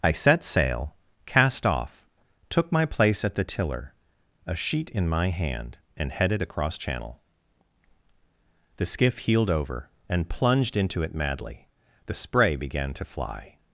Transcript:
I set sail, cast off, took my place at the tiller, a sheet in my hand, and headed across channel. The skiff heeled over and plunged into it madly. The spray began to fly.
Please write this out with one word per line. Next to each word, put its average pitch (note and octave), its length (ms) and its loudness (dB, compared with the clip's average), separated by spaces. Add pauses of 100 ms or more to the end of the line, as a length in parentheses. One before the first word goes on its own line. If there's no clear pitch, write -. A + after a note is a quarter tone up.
I E2 80 4
set - 320 4
sail, C2 520 0 (300)
cast C3 400 2
off, C2 420 -2 (420)
took - 220 2
my D#3+ 140 2
place G#2+ 380 2
at G#2 120 -2
the G2 80 0
tiller, C#2 500 -4 (540)
a E2+ 80 -4
sheet D#3 340 -4
in F#2 180 0
my E2 220 0
hand, C2+ 480 -4 (180)
and C#2 160 -4
headed G2 300 0
across - 360 -4
channel. A#1 420 -8 (1600)
The - 80 0
skiff - 340 2
heeled A2+ 300 2
over C2 400 -2 (180)
and F2 220 0
plunged B2+ 480 2
into F#2+ 240 0
it D#2+ 120 -4
madly. C#2 540 -6 (380)
The E2+ 80 -6
spray G#2 420 2
began C#2 380 -4
to - 100 -8
fly. G#1 540 -10 (160)